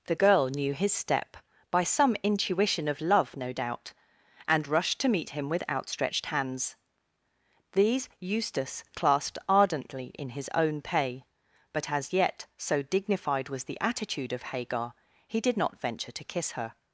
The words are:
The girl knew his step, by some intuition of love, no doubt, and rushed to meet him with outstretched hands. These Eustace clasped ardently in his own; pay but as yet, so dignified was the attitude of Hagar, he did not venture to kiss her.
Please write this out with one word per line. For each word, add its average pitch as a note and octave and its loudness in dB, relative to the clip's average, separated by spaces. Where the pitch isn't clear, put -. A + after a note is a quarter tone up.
The E3+ 0
girl E3 6
knew C#3 0
his F#3 0
step, - -2
by F3+ 4
some B3+ 4
intuition G3 0
of C#3+ -2
love, E3 2
no B2+ -6
doubt, A#2+ -6
and D#3 2
rushed D#3 2
to C4+ 2
meet F#3 0
him C#3+ -4
with E3+ -2
outstretched - -4
hands. C3 -4
These A3+ 2
Eustace F#3 -4
clasped C#3+ 2
ardently D#3+ 2
in C#3 -6
his B2+ -8
own; D#3 2
pay C3+ -2
but D3+ -2
as C#3+ -2
yet, F3+ 2
so D3 0
dignified D3 -2
was C3+ -6
the - -8
attitude E3 -4
of B2+ -6
Hagar, A#2+ -4
he A3 -2
did A#3 0
not - -2
venture A#2+ -6
to - -12
kiss - -6
her. A2+ -6